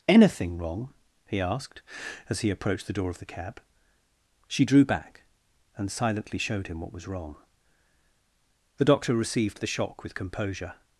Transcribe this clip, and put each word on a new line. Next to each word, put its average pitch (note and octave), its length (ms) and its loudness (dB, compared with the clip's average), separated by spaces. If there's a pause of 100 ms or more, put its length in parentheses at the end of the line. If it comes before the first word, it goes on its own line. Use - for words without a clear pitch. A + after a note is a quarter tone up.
"Anything E3 500 8
wrong?" F2 340 -6 (360)
he G#2 120 -2
asked, F#2+ 440 -4 (440)
as - 120 -4
he G#2+ 100 0
approached F#2+ 380 -4
the G2+ 60 -8
door F#2 180 -2
of - 80 -12
the G2 60 -14
cab. - 360 -12 (840)
She - 180 2
drew C#3 180 8
back, G2 420 -4 (520)
and G2 160 -6
silently A2 460 -2
showed G2+ 300 -6
him E2 120 -8
what E2+ 120 -10
was F2 140 -14
wrong. E2+ 300 -10 (1400)
The C#3 80 4
doctor C#3 280 4
received A2 460 0
the A2 60 -4
shock - 360 -6
with - 120 -12
composure. F#2+ 600 -8 (220)